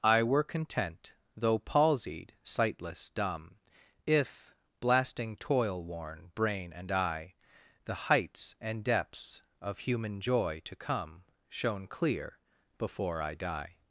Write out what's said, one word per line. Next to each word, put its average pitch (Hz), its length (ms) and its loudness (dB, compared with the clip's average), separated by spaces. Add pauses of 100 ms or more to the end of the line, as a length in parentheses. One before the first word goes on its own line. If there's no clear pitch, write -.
I 113 200 6
were 135 200 4
content, 110 680 -4 (240)
though 113 220 4
palsied, 127 720 2 (100)
sightless, - 680 0
dumb, 90 460 -4 (500)
If, - 440 2 (280)
blasting 123 580 2
toil 107 460 0
worn 82 500 -8
brain 98 400 -2
and 90 180 -8
eye, 87 440 0 (500)
The - 240 -6
heights - 500 2
and 110 240 -6
depths - 600 -2 (180)
of 98 160 -4
human 110 420 -2
joy 95 460 0
to - 100 -10
come 90 500 -6 (240)
Shone 101 360 -2
clear, 92 540 -2 (400)
before 90 420 -2
I 76 140 -2
die. 80 420 -6 (140)